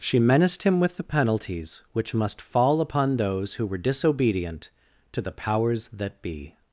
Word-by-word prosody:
She 130 - +1
menaced 140 +10 +5
him 190 -3 +4
with 180 0 +1
the - - -7
penalties 110 - -2
which 115 +1 -3
must 105 -2 -2
fall 130 +5 +3
upon 140 -4 +1
those 100 -2 -2
who 115 - -3
were 95 -1 -5
disobedient 115 - 0 0.4
to - - -3
the - - -8
powers 110 +1 -1
that 100 -3 -8
be. 80 -2 -10
115 Hz, 170 wpm, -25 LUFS, 100-140 Hz, 0.4 s, menaced